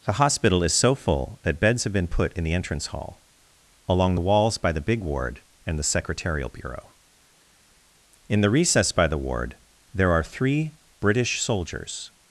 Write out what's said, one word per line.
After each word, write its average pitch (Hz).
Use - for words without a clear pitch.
The 107
Hospital 104
is 85
so 135
full 76
that 78
beds 117
have 104
been 92
put 82
in 87
the 80
entrance 87
hall, -
along 92
the 90
walls 104
by 87
the 78
big 113
ward 67
and 80
the 76
secretarial 80
bureau. -
In 104
the 101
recess 127
by 85
the 76
ward 62
there 95
are 82
three 147
British 113
soldiers. -